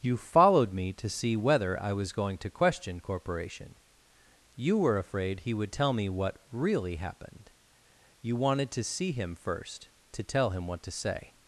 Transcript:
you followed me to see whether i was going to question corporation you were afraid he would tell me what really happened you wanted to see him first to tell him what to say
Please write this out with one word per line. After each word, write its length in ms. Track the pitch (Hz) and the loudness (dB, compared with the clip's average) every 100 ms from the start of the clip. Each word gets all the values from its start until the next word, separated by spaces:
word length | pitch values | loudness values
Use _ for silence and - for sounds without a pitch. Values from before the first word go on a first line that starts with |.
you 140 | 123 123 | 0 -2
followed 560 | - 165 190 180 113 | 4 8 10 8 4
me 200 | 92 92 | 0 -4
to 140 | 92 104 | -4 -6
see 300 | - 120 110 | -2 0 2
whether 420 | 117 151 92 92 | 4 4 2 -2
i 140 | 104 | -2
was 180 | 101 98 | -2 -2
going 280 | - 101 95 | -2 -2 -2
to 100 | 101 | -8
question 500 | - 175 - - 87 | 2 2 2 -8 -8
corporation 760 | - 92 - 85 - - - - _ _ _ _ - _ _ | -6 -6 -4 -6 -6 -10 -16 -20 _ _ _ _ -20 _ _
you 200 | - 135 | -4 0
were 220 | 214 160 101 | 4 4 2
afraid 440 | - 101 95 95 | 0 -2 -2 -2
he 120 | 123 | -4
would 220 | 110 104 | -2 -4
tell 200 | - 143 | 0 0
me 160 | 120 101 | 2 -2
what 300 | 92 95 - - | -2 -4 -4 -12
really 440 | 117 175 190 90 80 | -4 0 0 -2 -6
happened 540 | 87 - - - - _ _ _ _ _ _ _ | -8 -10 -18 -20 -20 _ _ _ _ _ _ _
you 160 | 113 120 | -4 0
wanted 340 | 135 139 139 | 2 2 0
to 120 | - | -4
see 260 | 110 - 185 | -6 -4 -4
him 240 | 123 90 | -2 -4
first 540 | 85 - 85 - - - _ _ | -4 -4 -4 -6 -16 -18 _ _
to 100 | - | -12
tell 280 | 104 135 120 | -4 0 0
him 180 | 92 87 | 0 -4
what 140 | 87 | -6
to 100 | - | -8
say 400 | - 107 - - _ | -6 -4 -4 -10 _